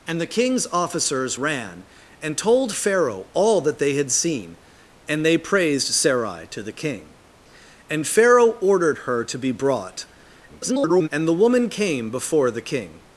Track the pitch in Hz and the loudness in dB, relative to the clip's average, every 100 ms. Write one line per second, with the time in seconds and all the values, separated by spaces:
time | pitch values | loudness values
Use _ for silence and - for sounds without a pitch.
0 | - 165 165 - 254 254 - 175 170 165 | -6 -6 -4 0 0 0 -2 -2 -2 -2
1 | - 135 127 117 147 143 104 87 90 - | -2 -2 -4 -4 -4 -4 -8 -14 -20 -20
2 | - - 156 151 202 247 262 185 202 190 | -20 -10 -8 -2 2 2 2 -2 0 2
3 | 143 95 - - 214 202 147 135 143 139 | 0 -4 -6 0 2 4 0 0 0 0
4 | 139 - 170 139 85 82 - - - - | 0 -2 -2 -4 -8 -18 -20 -20 -20 -18
5 | - 151 160 165 - 196 165 143 - - | -6 0 2 2 2 0 2 0 0 0
6 | 156 127 110 85 85 - 107 - 156 107 | 2 0 -2 -8 -12 -12 -12 -8 -8 -8
7 | 80 - - - - - - - - 156 | -14 -20 -20 -20 -20 -20 -20 -20 -8 -6
8 | 156 - 240 247 233 220 190 196 165 131 | 0 4 6 8 6 4 2 4 2 0
9 | - 120 113 135 131 113 135 123 92 - | -4 -4 -4 -4 -4 0 0 0 -4 -14
10 | - - - - - - - 262 277 180 | -16 -20 -20 -20 -20 -10 -4 0 2 2
11 | 156 147 160 170 226 247 240 - 202 139 | 2 -2 0 4 4 4 0 -2 -2 -2
12 | 113 127 - 156 127 113 - 139 92 78 | -4 -6 0 2 2 0 -6 -6 -6 -16
13 | - | -20